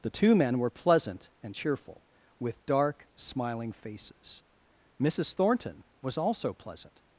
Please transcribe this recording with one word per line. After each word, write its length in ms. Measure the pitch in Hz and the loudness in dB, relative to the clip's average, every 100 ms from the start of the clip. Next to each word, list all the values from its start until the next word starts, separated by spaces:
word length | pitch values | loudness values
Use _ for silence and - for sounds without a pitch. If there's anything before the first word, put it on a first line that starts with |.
The 80 | 113 | -6
two 260 | - 214 | 4 6
men 220 | 214 127 123 | 6 4 2
were 140 | 120 | -2
pleasant 580 | - 175 165 113 92 - _ | 0 4 6 4 -10 -16 _
and 120 | 110 | -14
cheerful, 520 | 104 156 135 - - _ _ _ _ | -6 -4 -4 -6 -20 _ _ _ _
with 260 | 120 - - | -8 -8 0
dark, 420 | 139 147 147 - - | 2 2 -2 -20 -16
smiling 580 | - 131 120 117 117 | -8 -4 -4 -4 -8
faces. 680 | 101 113 104 - - - - _ _ _ _ _ _ | -10 -14 -14 -16 -18 -18 -18 _ _ _ _ _ _
Missus 360 | 139 175 156 | 0 0 -4
Thornton 500 | - 190 240 - 78 - _ | 0 2 2 -2 -14 -20 _
was 160 | 131 156 | -6 -2
also 360 | 180 226 117 | -2 -2 -6
pleasant. 480 | 92 107 80 - _ _ | -8 -14 -14 -18 _ _